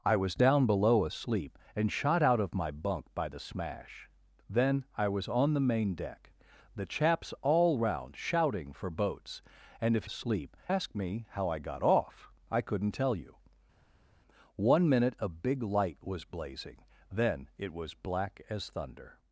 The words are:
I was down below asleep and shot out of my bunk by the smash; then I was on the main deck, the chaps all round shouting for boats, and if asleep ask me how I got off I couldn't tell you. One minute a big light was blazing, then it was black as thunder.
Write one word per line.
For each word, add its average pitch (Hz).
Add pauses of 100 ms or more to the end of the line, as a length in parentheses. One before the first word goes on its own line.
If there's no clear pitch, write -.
I 104
was 92
down 135
below 104
asleep 85 (160)
and 107
shot 156
out 123
of 101
my 80
bunk 78
by 80
the 71
smash; - (400)
then 135 (120)
I 107
was 98
on 131
the 147
main 113
deck, 80 (440)
the 101
chaps -
all 165
round 85
shouting 110
for -
boats, 87 (360)
and 113
if 110
asleep -
ask -
me 101
how 95
I 80
got 71
off - (220)
I 120
couldn't 104
tell 135
you. - (1160)
One 147
minute 123
a 104
big 120
light 101
was 90
blazing, 71 (280)
then 95 (100)
it 98
was 82
black 95
as 107
thunder. 65 (120)